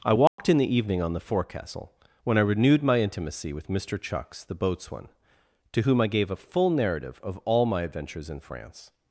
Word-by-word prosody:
I 110 - +4
walked 140 +9 +4
in 175 -4 +6
the 130 -3 +2
evening 100 -7 0
on 85 -1 -2
the 85 - -4
forecastle, - - -6 0.3
when 115 -2 +1
I 105 - +7
renewed 120 +9 +5
my 125 -4 +4
intimacy 85 -8 -5
with 75 +4 -11
Mister 95 0 -3
Chucks, - - -8
the - - -9
boatswain, 90 -1 -5 0.6
to 115 - +1
whom 125 -2 +4
I - - +3
gave 105 -2 0
a 95 - -4
full 180 - 0
narrative 125 - -1
of 95 0 -8
all 115 +2 +4
my 95 -7 -1
adventures 75 -1 -8
in 70 -3 -10
France. 60 -1 -15
105 Hz, 205 wpm, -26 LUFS, 90-120 Hz, 0.6 s, I